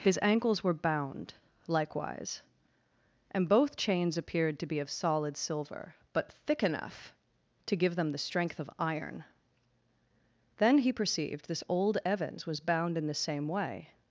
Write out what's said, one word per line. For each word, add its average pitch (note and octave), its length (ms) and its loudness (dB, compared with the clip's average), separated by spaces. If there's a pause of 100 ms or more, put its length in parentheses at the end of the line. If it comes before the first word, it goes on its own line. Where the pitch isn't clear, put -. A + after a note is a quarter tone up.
His F#3+ 220 6
ankles A3 400 4
were F#3 100 4
bound D3+ 640 -2 (320)
likewise. - 760 -2 (880)
And F#3 180 0
both A#3+ 280 4
chains F3 420 0
appeared D#3+ 400 0
to E3+ 80 -4
be D3+ 140 -2
of C#3+ 100 -4
solid D3+ 480 0
silver, - 560 -6 (180)
but - 200 -2
thick - 320 0
enough - 500 -4 (540)
to - 80 2
give F3 200 2
them E3 160 0
the C#3+ 60 -4
strength F3 420 -2
of D3 80 -6 (120)
iron! D#3+ 460 -4 (1300)
Then B3+ 220 6
he B3+ 120 4
perceived F3 560 -4
this D#3+ 220 -4
old F#3+ 340 2
Evans F#3 440 -2
was D#3 120 -4
bound E3+ 380 0
in D#3 80 -2
the D3+ 80 -2
same D3 340 -4
way. D3+ 420 -4 (200)